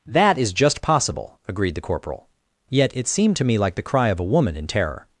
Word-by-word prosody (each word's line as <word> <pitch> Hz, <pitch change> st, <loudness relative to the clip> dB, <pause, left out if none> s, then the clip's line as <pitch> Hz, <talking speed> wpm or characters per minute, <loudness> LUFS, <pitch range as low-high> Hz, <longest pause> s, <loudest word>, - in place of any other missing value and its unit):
"That 200 Hz, -6 st, +4 dB
is 120 Hz, -5 st, 0 dB
just 145 Hz, +10 st, +2 dB
possible," 155 Hz, -4 st, -1 dB
agreed 95 Hz, -4 st, -3 dB
the -, -, -10 dB
corporal. -, -, -7 dB, 0.4 s
"Yet 130 Hz, -1 st, +1 dB
it 125 Hz, -2 st, -5 dB
seemed 205 Hz, +5 st, +2 dB
to 145 Hz, -, 0 dB
me 115 Hz, -4 st, +1 dB
like 95 Hz, -3 st, -1 dB
the -, -, -7 dB
cry 130 Hz, -4 st, +1 dB
of 95 Hz, -3 st, -2 dB
a 90 Hz, 0 st, -4 dB
woman 80 Hz, -, +1 dB
in 75 Hz, -, -9 dB
terror." -, -, -3 dB
125 Hz, 230 wpm, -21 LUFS, 95-145 Hz, 0.4 s, That